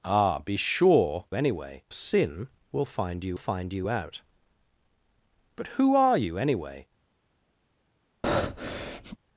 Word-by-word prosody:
"Ah, 100 Hz, +2 st, +3 dB
be 100 Hz, 0 st, -5 dB
sure 175 Hz, -, +4 dB
anyway 70 Hz, -1 st, -3 dB
sin 115 Hz, +8 st, 0 dB, 0.2 s
will 145 Hz, -, 0 dB
find 90 Hz, -8 st, -6 dB
you 90 Hz, -1 st, -6 dB
find 90 Hz, -1 st, -5 dB
you 95 Hz, 0 st, -4 dB
out." 100 Hz, -9 st, -4 dB, 1.4 s
"But -, -, -9 dB
who 270 Hz, +1 st, +3 dB
are 260 Hz, -2 st, +6 dB
you, 85 Hz, +2 st, -3 dB
anyway!" 85 Hz, -, -3 dB
100 Hz, 105 wpm, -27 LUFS, 90-130 Hz, 1.4 s, are